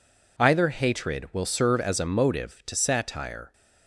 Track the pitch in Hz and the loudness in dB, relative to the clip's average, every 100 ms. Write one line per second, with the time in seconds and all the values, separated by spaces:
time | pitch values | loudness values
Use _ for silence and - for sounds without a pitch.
0 | _ _ _ - 123 156 170 - 127 - | _ _ _ 2 4 4 2 2 0 0
1 | 92 69 - 95 92 - 120 123 - 92 | -4 -6 -6 -4 -4 2 2 2 0 -2
2 | 85 101 135 80 60 - - 107 - 123 | 0 2 2 0 -6 -12 -8 -4 0 0
3 | - - - 58 - _ _ _ | -2 -8 -10 -12 -16 _ _ _